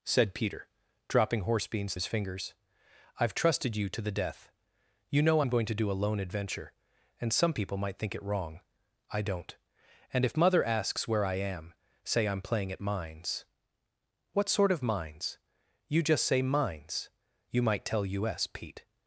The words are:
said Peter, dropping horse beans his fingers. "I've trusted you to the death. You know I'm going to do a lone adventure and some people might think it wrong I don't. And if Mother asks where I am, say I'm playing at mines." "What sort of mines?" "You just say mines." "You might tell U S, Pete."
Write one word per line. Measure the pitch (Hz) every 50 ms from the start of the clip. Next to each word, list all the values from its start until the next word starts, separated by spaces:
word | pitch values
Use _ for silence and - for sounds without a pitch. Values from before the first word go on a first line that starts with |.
| _
said | - - 131 113 101 -
Peter, | - 107 98 78 - - _ _ _ _ _ _ _ _
dropping | _ - 123 110 - 120 110
horse | 90 107 117 110 -
beans | - - 104 101 98 -
his | 92 -
fingers. | - - 107 101 95 92 95 - - - _ _ _ _ _ _ _ - - - - _
"I've | - 120 113 -
trusted | - - 165 156 - - 120 107
you | 107 101 98
to | - -
the | 104 107
death. | 98 104 92 82 - - - - _ _ _ _ _ _ _ _ _ _ _ _
You | - 143
know | 151 160 160 156
I'm | 143 123
going | 120 120 113
to | 104 110
do | 104 110 101
a | 98 95
lone | 101 104 107 104
adventure | 95 90 87 104 101 98 - - 78 - _ _ _ _ _ _ _ _ _ _
and | 123 117
some | - - 170 170
people | 151 - 101 - 101
might | 98 101 101 95 -
think | - 98 -
it | 92
wrong | 90 101 104 98 87 80 80 90 _ _ _ _ _ _ _ _ _ _
I | - 107
don't. | 101 101 95 87 85 - - _ _ _ _ _ _ _ - _ _ _
And | - 127 123
if | 120 -
Mother | 156 165 185 175 170 -
asks | 113 113 110 98 - - - -
where | - 110 107 101
I | 95 92
am, | 95 98 98 92 82 78 80 - _ _ _ _ _ _
say | - - 120 107
I'm | 104 98 95
playing | - - 117 107 98 95
at | 92 -
mines." | 101 104 104 95 82 80 80 80 85 - - - - _ _ _ _ _ _ _ _ _ _ _ _ _ _ _ _ _
"What | _ 196 202 -
sort | - - 202 190
of | 185 139
mines?" | 123 117 107 92 80 78 76 78 - - - _ _ _ _ _ _ _ _ _ _ _
"You | 147 165
just | 156 - 160 131 -
say | - 135 131
mines." | 131 131 139 147 139 98 82 76 - - - - - - _ _ _ _ _ _ _ _
"You | - 120
might | 120 117 104 95 -
tell | - - 107 101
U | 98 95 98 101
S, | 113 92 - -
Pete." | - _ - - 76 - - _ _ _ _ _